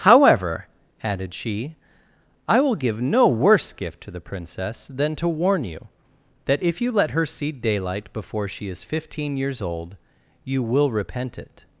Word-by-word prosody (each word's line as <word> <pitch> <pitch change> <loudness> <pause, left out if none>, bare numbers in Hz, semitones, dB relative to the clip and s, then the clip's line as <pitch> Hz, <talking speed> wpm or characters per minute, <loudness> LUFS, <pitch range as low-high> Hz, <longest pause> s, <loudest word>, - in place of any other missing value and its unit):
"However," 170 - +7 0.4
added 95 -4 -3
she, 115 - -5 0.7
"I - - +6
will 275 -2 +4
give 125 - -1
no 155 - +5
worse 180 - +5
gift 85 -3 -8
to - - -12
the 90 - -9
princess 95 - -7
than 145 +4 -1
to 170 - -1
warn 170 +1 +2
you, 85 -8 -10 0.6
that 140 +6 +1
if 170 +2 0
you 245 +1 +1
let 200 -8 +3
her 165 0 +1
see 145 0 -2
daylight 105 -7 -3
before 105 -1 -5
she 100 +1 -7
is 90 -2 -4
fifteen 155 -2 -4
years 135 -3 -2
old, 85 +1 -6 0.5
you 135 -1 -1
will 140 +5 +3
repent 125 +3 -4
it." - - -15
125 Hz, 170 wpm, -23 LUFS, 100-155 Hz, 0.7 s, However